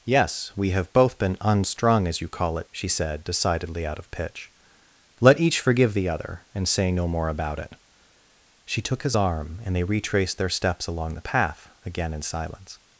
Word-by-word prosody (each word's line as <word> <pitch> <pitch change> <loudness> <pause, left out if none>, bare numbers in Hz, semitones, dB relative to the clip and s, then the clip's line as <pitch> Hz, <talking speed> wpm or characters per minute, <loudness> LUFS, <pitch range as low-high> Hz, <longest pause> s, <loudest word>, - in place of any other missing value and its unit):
"Yes, - - +2
we 100 -1 -1
have 95 -1 -2
both 130 0 +5
been 95 -2 0
unstrung, 105 0 +3
as 85 -1 -2
you 85 - -6
call 80 0 -3
it," - - -8
she - - -6
said, 75 0 -1
decidedly 85 -1 -1
out 75 0 -6
of - - -16
pitch. - - -9 0.7
"Let 135 +5 +9
each 165 -1 +4
forgive 125 -3 +4
the 95 -4 0
other, 85 +1 -8
and 95 -2 -2
say 95 +1 +4
no 90 -1 -1
more 80 -1 -2
about 75 -1 -4
it." - - -11 0.9
She - - -2
took 130 +2 -4
his 135 -6 +1
arm, 85 -4 -1
and 90 -1 -2
they 90 - 0
retraced 100 -1 0
their 95 -2 -1
steps 90 0 -1
along 80 -1 -6
the 85 - -13
path, - - -1 0.2
again 85 -3 -5
in 75 - -8
silence. 80 +5 -7
90 Hz, 195 wpm, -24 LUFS, 80-100 Hz, 0.9 s, Let